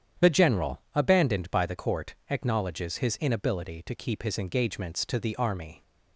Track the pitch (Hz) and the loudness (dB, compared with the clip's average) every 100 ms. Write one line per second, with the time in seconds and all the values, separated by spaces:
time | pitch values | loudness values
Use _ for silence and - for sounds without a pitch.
0 | _ - 175 156 165 101 73 65 _ 147 | _ 4 4 6 4 4 0 -4 _ -2
1 | 135 185 143 101 87 98 90 92 - 85 | 4 4 4 0 0 0 0 -2 -2 -2
2 | - - _ 143 127 110 92 80 85 - | -4 -16 _ -4 0 0 -2 -4 -6 -2
3 | 123 - 147 113 127 92 85 82 - 120 | -2 0 -2 0 0 -2 -4 -10 -8 -6
4 | - 107 113 98 117 131 117 - 87 - | -4 -4 -2 -4 -2 -2 -2 -2 -6 -6
5 | - 120 113 110 117 95 80 - _ _ | -4 -2 -2 -2 -2 -2 -8 -14 _ _
6 | _ | _